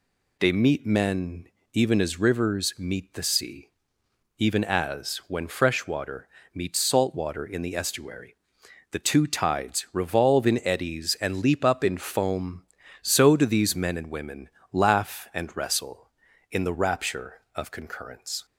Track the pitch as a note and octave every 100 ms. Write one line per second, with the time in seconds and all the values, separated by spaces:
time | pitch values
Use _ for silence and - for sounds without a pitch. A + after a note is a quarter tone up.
0 | _ _ _ _ F#2 F#2 B2 C#3+ G#2+ G#2
1 | G2+ F#2+ F2 F2 - _ _ G#2+ A2+ A2
2 | F2 E2 A2 A#2+ A2 G2+ F#2 - F2+ F#2+
3 | - - - - A#1+ C2+ _ _ _ _
4 | _ _ _ _ G#2+ G#2 G#2 F#2+ D2 C#2+
5 | - - _ F2 E2+ - C3 - - D2+
6 | C#2 C2 _ - _ F2 F2 - - C3
7 | B2+ - D#2 D2 D#2 F#2 F2 F2 F2 -
8 | C#2+ B1+ B1+ _ _ _ - - _ -
9 | - D3 D3+ - E2+ C#2+ C2 - - F#2
10 | F2 A2+ B2+ C3+ A#2 A#2 F#2+ F2+ F2 D#2+
11 | E2 - G2+ F#2+ A2 C#3+ B2+ B2+ G2 F2+
12 | - - G2 F#2+ F#2 F2+ _ _ - -
13 | - - C#3 D3+ B2+ G#2+ G#2 F2+ F2+ E2+
14 | D#2+ D#2 D2 C#2 C#2+ _ _ F#2 G2+ G#2
15 | G2+ - - F2 E2 - C#2 - C2+ -
16 | _ _ _ _ _ F#2+ F2+ F2 F#2+ E2+
17 | - C2 C2 - _ - D#2 - - -
18 | - A#1+ - - -